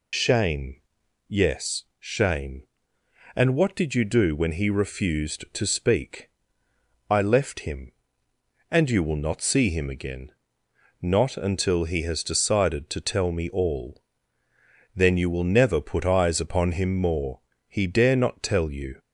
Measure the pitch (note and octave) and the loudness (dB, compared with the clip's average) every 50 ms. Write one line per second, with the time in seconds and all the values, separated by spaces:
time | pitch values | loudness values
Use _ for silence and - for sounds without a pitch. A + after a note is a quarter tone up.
0 | _ _ - - - - B2+ A#2 G#2 F2 D2+ C#2+ C2+ C2 C2 _ _ _ _ _ | _ _ -6 -4 0 2 2 2 2 0 -2 -4 -6 -10 -12 _ _ _ _ _
1 | _ _ _ _ _ _ G#2+ G2+ F#2 D#2+ C2+ - - - - - _ _ _ _ | _ _ _ _ _ _ 0 2 2 2 2 -4 -8 -8 -8 -10 _ _ _ _
2 | - - - - G#2+ F#2 E2 C#2+ C#2 C2+ C2+ C2+ - _ _ _ _ _ _ _ | -14 -12 -2 0 0 0 0 -4 -6 -10 -12 -14 -16 _ _ _ _ _ _ _
3 | _ _ _ _ - - - - B2+ C3 B2+ C#3 F#3 G3 - - F#3 C#3 - A#2+ | _ _ _ _ -20 -10 0 2 2 2 4 2 0 0 0 -4 -4 0 0 0
4 | A2+ G2+ A2+ A#2+ G#2 E2 D2+ D2 E2 E2 D#2 E2+ G#2 G#2 G2+ G2+ G2+ - - - | 0 2 4 4 4 4 2 0 -2 -2 0 -2 -2 0 0 0 -2 -2 -4 -4
5 | G#2+ F2+ D#2 D2+ D2+ D2+ - - - _ - - G#2+ - - - _ B2 A2+ D#2 | -2 -2 0 -2 -2 -4 -8 -12 -14 _ -8 -6 -4 -4 -4 -2 _ 0 0 0
6 | B1+ _ - - - _ _ _ _ _ _ _ _ _ _ _ _ _ _ _ | -2 _ -16 -20 -20 _ _ _ _ _ _ _ _ _ _ _ _ _ _ _
7 | _ _ G#2 G#2 G2 G2+ A2+ C3+ C#3 - - - - E2 C#2+ C2+ C2 B1 _ _ | _ _ 2 2 4 4 2 2 2 -2 -12 -10 -8 -8 -8 -8 -12 -18 _ _
8 | _ _ _ _ _ _ _ _ _ _ _ _ _ _ - E3 D#3+ C3 A#2 G2 | _ _ _ _ _ _ _ _ _ _ _ _ _ _ 0 0 2 2 2 0
9 | D#2+ D2+ D#2 D2+ D2 D#2 - - - - - C3+ B2+ G2 D#2+ E2 C#2+ C#2 C2+ C2+ | 2 0 -2 -2 -2 -4 -4 -4 -4 -2 0 2 2 2 0 -2 -4 -6 -8 -10
10 | - C2+ C2 C2 C2 C2+ _ _ _ _ _ _ _ _ _ _ _ _ _ _ | -10 -10 -10 -12 -14 -18 _ _ _ _ _ _ _ _ _ _ _ _ _ _
11 | - F2 F#2 G2+ B2+ C#3 - - - G2+ G2 E2+ - G2 F2+ F2 E2 D#2+ F#2 E2 | -2 0 2 2 2 0 -2 -4 -2 -2 -2 0 0 0 0 0 0 -2 -2 -2
12 | D#2 E2+ E2 D#2 - - D#2+ - - - G#2+ G#2 F#2+ E2+ D2 D2 D2 _ - - | -2 -2 -4 -6 -6 -4 -4 -2 0 0 2 2 2 0 0 -4 -8 _ -10 -8
13 | - - - G2+ F2+ F2 E2 E2 E2+ - - F#2+ F#2 E2+ D2 C2 A#1+ B1+ C2 _ | -8 -4 -2 -2 -2 0 -2 -2 -4 -4 -2 -2 -2 0 -2 -4 -8 -12 -16 _
14 | _ _ _ _ _ _ _ _ _ _ _ _ _ _ _ _ _ _ _ F#2+ | _ _ _ _ _ _ _ _ _ _ _ _ _ _ _ _ _ _ _ 4
15 | F#2 F#2 F2+ F2+ F2 F2 E2+ F2 F2 F2+ F#2+ A#2 C3 A2+ E2 D2+ - - - E2+ | 4 6 6 4 2 2 0 0 0 4 4 4 4 4 2 -2 -2 -2 -4 -2
16 | E2 F2+ F#2 F#2+ F2+ F2 E2 - E2 - - F#2 F2 F2+ E2 E2+ F#2+ F#2 F#2 F#2 | 0 2 2 4 4 2 2 0 -4 -2 0 0 0 2 0 0 -2 -2 0 0
17 | F2+ F2 D#2+ D2+ C#2 C2 B1+ _ _ _ _ _ _ _ - G#2+ G2 F2+ F2+ A2+ | 0 0 0 0 -2 -6 -8 _ _ _ _ _ _ _ -2 -2 -2 0 4 4
18 | A#2+ C3 C3+ C3 B2 - - _ - - G#2+ F#2 D#2+ D#2 C#2+ C#2 C2+ C2 C2 - | 4 4 4 2 0 0 -2 _ -6 0 0 0 0 0 -4 -8 -8 -10 -12 -14
19 | _ _ | _ _